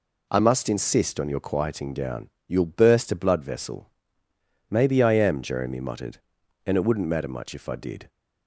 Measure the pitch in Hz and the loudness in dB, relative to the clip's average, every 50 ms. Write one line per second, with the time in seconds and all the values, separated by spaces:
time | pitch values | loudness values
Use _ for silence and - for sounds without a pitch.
0 | _ _ _ _ _ _ - 101 107 113 127 - - - 107 98 - - - 120 | _ _ _ _ _ _ 0 4 4 4 4 2 0 0 -2 0 0 0 0 0
1 | 92 - - - 71 73 71 67 - - - 76 76 78 - - 71 69 67 67 | 0 0 -4 -6 -4 -4 -4 -6 -6 -4 -4 -2 -2 -4 -6 -8 -8 -8 -6 -6
2 | 67 64 60 57 53 _ _ _ _ _ 87 92 87 82 - - 113 117 117 117 | -6 -6 -6 -8 -12 _ _ _ _ _ 0 0 0 0 4 6 6 8 8 6
3 | - - 98 87 98 95 90 80 69 67 64 60 - - 57 50 - _ _ _ | 2 -4 -6 -2 2 0 0 0 0 -8 -10 -8 -8 -10 -10 -12 -14 _ _ _
4 | _ _ _ _ _ _ _ _ _ _ _ _ _ _ 98 110 131 135 135 131 | _ _ _ _ _ _ _ _ _ _ _ _ _ _ 0 2 2 4 4 4
5 | 123 113 110 110 107 95 78 67 62 - 65 64 64 64 64 65 65 64 58 - | 4 6 6 4 4 2 0 -2 -4 -6 -6 -4 -4 -6 -6 -8 -8 -8 -8 -8
6 | 62 58 - - _ _ _ _ _ _ _ _ _ 98 95 95 90 113 117 104 | -10 -12 -12 -16 _ _ _ _ _ _ _ _ _ 0 0 2 2 2 0 0
7 | 90 80 82 80 71 67 64 60 57 - - 69 - - 62 60 62 62 52 50 | -2 -2 -2 -4 -4 -6 -8 -10 -12 -12 -14 -12 -8 -8 -10 -8 -8 -10 -12 -12
8 | - - _ _ _ _ _ _ _ | -16 -20 _ _ _ _ _ _ _